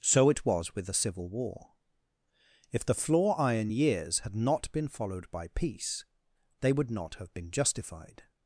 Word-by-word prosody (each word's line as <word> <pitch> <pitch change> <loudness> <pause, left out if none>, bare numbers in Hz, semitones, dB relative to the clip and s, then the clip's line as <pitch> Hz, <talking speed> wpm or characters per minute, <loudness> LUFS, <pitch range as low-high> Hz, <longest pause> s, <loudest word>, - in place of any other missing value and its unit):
So 135 -1 +8
it 150 - +1
was 85 -1 0
with 100 -4 -7
the 95 - -7
Civil 90 -2 +1
War. 115 +2 -7 1.0
If - - -2
the - - +2
floor 180 +4 +3
iron 115 -6 +2
years 110 - +2
had 100 - -10
not 130 +8 +1
been 155 -1 -2
followed 95 -8 -7
by 85 -2 -8
peace, - - -4 0.6
they 130 - +4
would 135 -3 +1
not 90 -6 -6
have 90 0 -14
been 85 -1 -11
justified. - - -1
110 Hz, 170 wpm, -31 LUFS, 90-140 Hz, 1.0 s, So